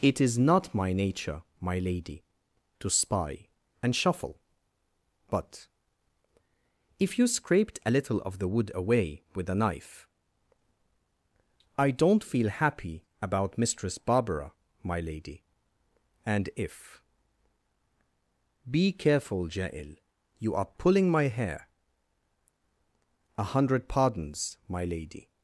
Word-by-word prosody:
"It 140 Hz, +1 st, +5 dB
is 125 Hz, -4 st, +4 dB
not 170 Hz, +9 st, +5 dB
my 95 Hz, -4 st, 0 dB
nature, 95 Hz, -4 st, -3 dB, 0.2 s
my 90 Hz, 0 st, -3 dB
lady, 90 Hz, -1 st, -5 dB, 0.6 s
to -, -, -5 dB
spy -, -, +1 dB, 0.4 s
and 120 Hz, 0 st, +2 dB
shuffle, 180 Hz, +6 st, 0 dB, 0.9 s
but," -, -, -5 dB, 1.3 s
"If 195 Hz, +4 st, 0 dB
you 245 Hz, -, +7 dB
scraped 215 Hz, -4 st, +2 dB
a 110 Hz, -, +2 dB
little 125 Hz, -5 st, +2 dB
of 95 Hz, 0 st, -8 dB
the 95 Hz, -2 st, -2 dB
wood 105 Hz, +1 st, 0 dB
away 90 Hz, -5 st, 0 dB
with 95 Hz, 0 st, -5 dB
a 95 Hz, -, -1 dB
knife?" 110 Hz, -3 st, -2 dB, 1.7 s
"I 140 Hz, 0 st, +5 dB
don't 180 Hz, +11 st, +5 dB
feel 120 Hz, -6 st, 0 dB
happy 100 Hz, -, -2 dB, 0.2 s
about 95 Hz, 0 st, -2 dB
Mistress 115 Hz, -5 st, 0 dB
Barbara, 115 Hz, -, 0 dB, 0.3 s
my 85 Hz, -1 st, -3 dB
lady. 80 Hz, -2 st, -11 dB, 0.8 s
And 105 Hz, -2 st, 0 dB
if," -, -, -9 dB, 1.7 s
"Be 180 Hz, +7 st, +3 dB
careful, 135 Hz, -, +1 dB
Jael, 80 Hz, -5 st, -7 dB, 0.4 s
you 110 Hz, 0 st, -2 dB
are 95 Hz, -1 st, -2 dB
pulling 180 Hz, -, +4 dB
my 155 Hz, -2 st, +5 dB
hair." 120 Hz, -8 st, -3 dB, 1.7 s
"A -, -, -1 dB
hundred 130 Hz, -2 st, +1 dB
pardons, 85 Hz, -, 0 dB
my 90 Hz, -1 st, -5 dB
lady." 80 Hz, -3 st, -8 dB
110 Hz, 115 wpm, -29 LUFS, 90-140 Hz, 1.7 s, you